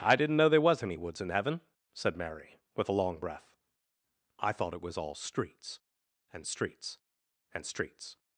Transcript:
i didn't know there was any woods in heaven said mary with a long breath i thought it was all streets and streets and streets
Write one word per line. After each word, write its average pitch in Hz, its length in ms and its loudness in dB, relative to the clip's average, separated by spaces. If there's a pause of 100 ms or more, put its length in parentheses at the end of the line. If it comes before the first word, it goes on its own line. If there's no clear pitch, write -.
i 113 140 8
didn't 151 220 2
know 156 120 8
there 151 120 8
was 165 200 4
any 92 160 -2
woods 85 240 -8
in 92 80 -4
heaven 113 320 -2 (320)
said 87 240 -2
mary 80 380 -8 (200)
with - 140 -2
a 101 80 2
long 90 220 0
breath 82 360 -10 (840)
i 104 120 2
thought 87 220 -2
it 87 80 -10
was 85 160 -6
all 78 160 -6
streets - 680 -8 (520)
and 78 160 -12
streets - 520 -8 (520)
and - 140 -8
streets - 500 -8 (220)